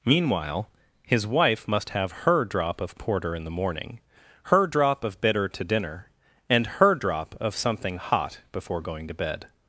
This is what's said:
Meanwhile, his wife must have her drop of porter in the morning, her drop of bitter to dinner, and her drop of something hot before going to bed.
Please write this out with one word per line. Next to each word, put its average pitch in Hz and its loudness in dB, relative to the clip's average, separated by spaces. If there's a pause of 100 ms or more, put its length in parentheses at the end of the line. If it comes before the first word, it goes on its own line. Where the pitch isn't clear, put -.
Meanwhile, 107 0 (340)
his 107 2
wife 123 2
must 104 0
have 95 -4
her 160 4
drop 87 -2
of - -8
porter 87 -4
in 80 -8
the 80 -8
morning, 90 -4 (440)
her 190 6
drop 143 2
of 104 -6
bitter 104 2
to - -6
dinner, 90 -2 (380)
and 120 4
her 196 4
drop 82 -2
of 110 -4
something 98 -2
hot 85 -2 (120)
before 87 -6
going 80 -8
to 76 -8
bed. 78 -4 (220)